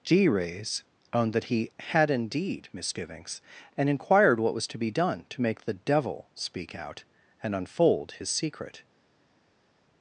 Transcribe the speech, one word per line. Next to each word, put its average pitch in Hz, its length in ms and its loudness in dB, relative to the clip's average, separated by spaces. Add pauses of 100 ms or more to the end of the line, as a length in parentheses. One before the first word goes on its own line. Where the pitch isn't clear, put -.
G 185 240 4
Rays 95 560 -2 (300)
owned 117 200 2
that 113 120 0
he 117 240 -2 (100)
had 156 300 2
indeed 131 640 -4
misgivings, 82 720 -10 (340)
and 143 140 2
inquired 147 500 4
what 113 140 2
was 110 140 -4
to - 100 -12
be 113 140 -2
done 139 380 -2
to - 120 -8
make 113 200 0
the 110 120 -6
devil 123 600 -2
speak - 400 -10
out, 73 300 -12 (400)
and 107 100 -2
unfold 95 600 2
his - 160 -10
secret? - 540 -6 (1160)